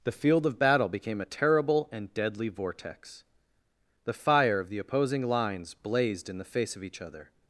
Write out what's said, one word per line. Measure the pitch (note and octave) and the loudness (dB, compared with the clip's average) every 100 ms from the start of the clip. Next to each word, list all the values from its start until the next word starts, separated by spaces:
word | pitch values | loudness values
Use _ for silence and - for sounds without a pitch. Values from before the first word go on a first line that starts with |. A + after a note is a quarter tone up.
The | - | -4
field | - D3 E3 | 0 4 4
of | D3+ A2+ | 2 2
battle | C3+ C#3 G2+ | 4 6 2
became | G2 - G#2 | -2 -4 -4
a | |
terrible | F#2 - D3+ D#3 D3 D3+ D3 | -6 0 4 4 4 0 0
and | A2+ G2+ | -10 -6
deadly | - G#2+ G#2 A2+ | -2 -2 -2 -6
vortex. | G2+ F#2+ - - - - - _ _ _ _ _ _ _ _ | -4 -6 -6 -12 -14 -18 -20 _ _ _ _ _ _ _ _
The | - | -8
fire | A#2 - D3 B2+ G2+ | -2 2 4 4 2
of | F2+ | -2
the | G2+ | -8
opposing | - C3+ C#3 C#3 B2 | -2 -2 0 -2 0
lines | A#2+ A2 F#2+ E2+ | 0 -2 -4 -10
blazed | - G#2+ A#2+ A#2+ G2 - | -12 -2 0 0 -2 -6
in | F#2+ | -10
the | |
face | F#2+ B2 A2 G2 | -6 -4 -4 -6
of | |
each | F#2+ - | -12 -12
other. | E2+ D#2 D2+ _ | -14 -14 -20 _